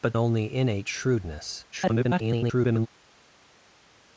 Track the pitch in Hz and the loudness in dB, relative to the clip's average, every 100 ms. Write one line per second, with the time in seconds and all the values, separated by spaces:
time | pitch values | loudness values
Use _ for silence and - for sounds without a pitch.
0 | 120 113 117 113 107 127 131 101 101 - | 0 2 2 2 0 0 0 0 -4 -4
1 | 135 120 92 76 - - - - - 117 | 0 0 -2 -10 -12 -14 -14 -4 0 2
2 | 123 120 113 117 120 123 120 113 113 _ | 2 0 0 0 0 2 2 2 -2 _
3 | _ - _ _ _ _ _ _ _ _ | _ -20 _ _ _ _ _ _ _ _
4 | _ | _